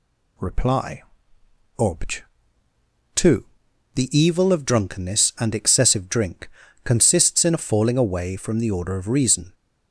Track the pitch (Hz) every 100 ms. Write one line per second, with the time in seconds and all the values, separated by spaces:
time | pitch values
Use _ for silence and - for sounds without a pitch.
0 | _ _ _ _ - - 123 131 - -
1 | _ _ _ _ _ _ _ - 110 82
2 | - - - _ _ _ _ _ _ _
3 | _ - 180 120 - _ _ _ _ -
4 | 131 147 165 170 190 180 131 120 95 -
5 | 90 104 - - 113 107 - - 127 107
6 | 92 120 95 - - - - _ - 117
7 | - 175 - - 170 165 - 107 113 127
8 | 113 90 90 95 - 110 117 92 87 95
9 | 95 135 120 - 95 _ _ _ _